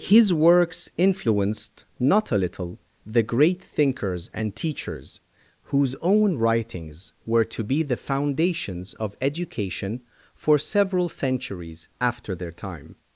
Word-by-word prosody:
His 210 -2 +7
works 170 +2 +4
influenced 110 - 0
not 195 +13 +3
a 105 - +3
little 90 -1 -4 0.3
the 110 +3 +3
great 150 - +2
thinkers 105 - -1
and 110 -2 -4
teachers 155 +5 -5 0.4
whose 140 -2 +1
own 200 -1 +3
writings 110 -8 -2
were 115 0 +2
to 115 0 -5
be 135 +9 +1
the 140 -5 -1
foundations 140 - -2
of 105 -2 -5
education 125 - -3 0.3
for 150 -1 +3
several 190 +2 +2
centuries 95 - -4
after 120 -4 -1
their 90 -1 -6
time. 85 0 -10
125 Hz, 125 wpm, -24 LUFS, 100-160 Hz, 0.4 s, His